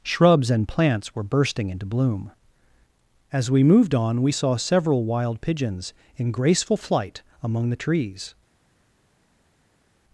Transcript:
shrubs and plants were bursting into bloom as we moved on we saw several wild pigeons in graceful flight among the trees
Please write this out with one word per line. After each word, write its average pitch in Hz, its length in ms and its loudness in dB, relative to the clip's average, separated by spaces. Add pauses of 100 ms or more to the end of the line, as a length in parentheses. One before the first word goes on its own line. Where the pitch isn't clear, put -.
shrubs 160 460 4
and 113 180 2
plants 135 480 -2
were 113 80 -6
bursting 123 460 -2
into 92 160 -8
bloom 107 460 -2 (1000)
as 127 180 -2
we 135 120 6
moved 185 300 6
on 117 280 0
we 139 100 2
saw 135 260 -2
several 156 480 0
wild 117 380 -4
pigeons 120 520 -6 (220)
in 120 160 -2
graceful 156 460 0
flight 117 460 -4 (180)
among 117 300 -2
the 120 60 -4
trees 120 580 -4 (1800)